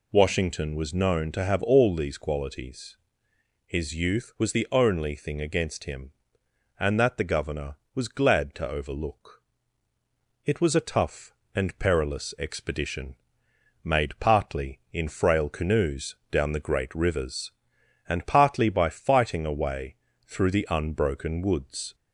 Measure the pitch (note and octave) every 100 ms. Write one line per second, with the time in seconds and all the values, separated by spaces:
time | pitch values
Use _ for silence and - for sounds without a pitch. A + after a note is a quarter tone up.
0 | _ G2+ F#2+ - F2+ - D2+ D#2 D#2 F2+
1 | F#2+ E2+ D#2 F2 F#2+ F#2+ - C3+ A2+ E2
2 | D2 C#2 - D2 C#2 - B1+ C2 - _
3 | _ _ _ _ _ _ _ F#2 D#2 D#2
4 | F2 G#2+ - _ A2 A#2 - C3 A#2+ F2
5 | D2+ D2 - D2 D2+ E2+ D#2+ - - C2+
6 | C2+ _ _ _ _ _ _ _ G2 G#2+
7 | B2 - F2 E2 D2+ D2 C#2+ - _ -
8 | - - C#3 F#2 C#2+ - C#2 C#2+ C#2 C#2
9 | D2+ - - - _ _ _ _ _ _
10 | _ _ _ _ - C#3+ E3+ D#3 - -
11 | E2+ - - _ _ - F#2+ - G2+ E2+
12 | D2 C#2+ - - D2 - - D2 D2 -
13 | C2+ - _ _ _ _ _ _ E2 D#2
14 | D2 - A2+ A2 - - C2+ C2+ _ E2+
15 | D#2 - F2+ D#2+ D2 - F2 A2+ E2 C#2
16 | - - _ D#2 D2 D2+ D2 C#2+ C2 D#2+
17 | F2 D2+ B1+ - - _ _ _ _ _
18 | - F2 - C#3+ C#3+ - A2 F#2+ E2 -
19 | - C3+ A#2 E2+ D#2 D2 C#2+ C2+ C2 _
20 | _ _ _ - F#2 F#2+ D#2+ D#2+ D#2 D2+
21 | C#2+ C2+ D#2 E2 G2 D#2+ C2 - - _
22 | _